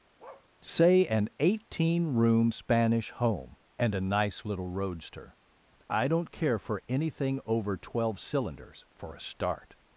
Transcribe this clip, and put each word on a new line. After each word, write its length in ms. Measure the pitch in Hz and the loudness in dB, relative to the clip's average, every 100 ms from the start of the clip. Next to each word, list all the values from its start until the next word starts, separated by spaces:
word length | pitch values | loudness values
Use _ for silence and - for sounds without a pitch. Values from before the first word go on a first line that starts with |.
| _ _ - - _ _ | _ _ -20 -20 _ _
Say 440 | - - 170 185 185 | -8 4 6 6 4
an 240 | 110 104 - | 2 0 0
eighteen 760 | 160 220 _ - 165 170 165 120 | 0 0 _ -2 0 2 0 4
room 360 | 117 113 117 | 4 6 4
Spanish 640 | - - 117 113 113 - | 0 0 2 4 2 -2
home 460 | - 120 90 64 - _ - | -2 0 0 -6 -18 _ -2
and 160 | 120 | 0
a 80 | 98 | 0
nice 420 | 95 101 104 - | 0 2 0 -2
little 220 | 104 95 90 | -6 -4 -4
roadster. 720 | 92 98 85 - - - _ _ _ _ _ - | -4 -4 -6 -12 -16 -18 _ _ _ _ _ -4
I 200 | 104 135 | -2 0
don't 240 | 165 175 | 0 -2
care 260 | - 156 113 | -2 0 0
for 240 | - 104 - | -2 -6 -2
anything 500 | 131 160 - 135 135 - | -2 -2 -2 -2 -2 0
over 320 | 113 101 95 | -2 0 -4
twelve 420 | - 120 113 101 | -4 -2 -2 -4
cylinders 640 | - 139 107 69 65 - - _ | -4 -2 -2 -8 -16 -20 -20 _
for 180 | 82 | -14
a 60 | - | -12
start." 560 | - - 90 - - - _ | -14 -4 -2 -2 -8 -20 _